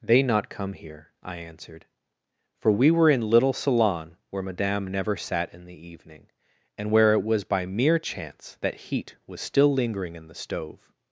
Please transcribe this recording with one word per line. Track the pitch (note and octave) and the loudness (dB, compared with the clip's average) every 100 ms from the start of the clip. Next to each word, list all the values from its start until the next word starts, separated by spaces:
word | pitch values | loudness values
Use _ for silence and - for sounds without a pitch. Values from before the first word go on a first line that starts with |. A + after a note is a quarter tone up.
"They | - B2 | 4 4
not | C3 A2 - | 4 0 -2
come | - G2 | -6 -6
here," | F#2 E2 D#2 - _ | -6 -12 -14 -18 _
I | F2+ | -12
answered; | F2 E2 D#2 - D#2+ _ _ _ _ _ _ _ _ | -10 -12 -14 -16 -18 _ _ _ _ _ _ _ _
for | A2+ | 0
we | G#2 C#3+ | 4 4
were | E3 D#3+ | 6 4
in | C3+ | 4
little | G#2+ A#2 C3 | 4 4 4
salon | B2+ - A#2+ A2 E2+ D#2+ E2+ _ | 0 0 2 2 0 -8 -18 _
where | G2 | -6
Madame | F#2+ F2+ G2 G2+ F#2+ | -6 -4 -2 -2 -2
never | G2 F#2+ G2+ | -4 -2 -4
sat | - F2 F2 | -4 -4 -4
in | F2+ F2+ | -10 -16
the | E2+ | -16
evening, | E2+ E2 D#2+ D#2 F2+ _ _ _ _ - | -16 -18 -18 -20 _ _ _ _ _ -8
and | G#2+ | 2
where | A2 A2 | 4 6
it | G#2+ | 4
was | G#2+ A2 | 2 -2
by | G2 F#2+ F#2 | 0 -2 -2
mere | G2+ C#3 E3 | 0 2 0
chance | - - D#2 - - - | -2 -10 -10 -12 -20 -6
that | G2 - | -6 -6
heat | - C3 - - - | -6 -6 -6 -20 -14
was | F2+ | -12
still | - C#3 C#3+ | -2 2 2
lingering | C3+ A#2 G2 F2+ | 2 -2 -4 -6
in | E2 D#2+ | -10 -16
the | E2 | -16
stove. | - F2+ D#2+ E2+ _ _ _ | -8 -6 -6 -12 _ _ _